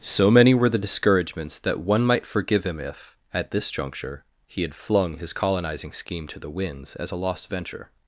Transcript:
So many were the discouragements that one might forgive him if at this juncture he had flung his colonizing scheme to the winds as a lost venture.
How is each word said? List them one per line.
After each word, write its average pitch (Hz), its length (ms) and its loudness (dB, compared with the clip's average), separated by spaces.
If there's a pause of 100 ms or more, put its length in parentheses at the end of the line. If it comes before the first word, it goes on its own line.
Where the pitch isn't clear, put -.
So 101 280 4
many 123 240 10
were 120 140 4
the 110 100 0
discouragements 92 800 0
that - 200 -4
one 104 240 2
might 123 220 2
forgive 101 400 0
him 85 140 -4
if - 360 -12 (200)
at 87 160 -4
this - 200 -2
juncture 69 540 -8 (240)
he - 140 -6
had 80 120 -4
flung 92 440 0
his 80 160 -6
colonizing 82 580 -4
scheme 85 380 -8
to - 100 -14
the 73 100 -10
winds 76 460 -6
as - 160 -6
a 90 60 -6
lost 92 320 -4
venture. - 420 -8 (160)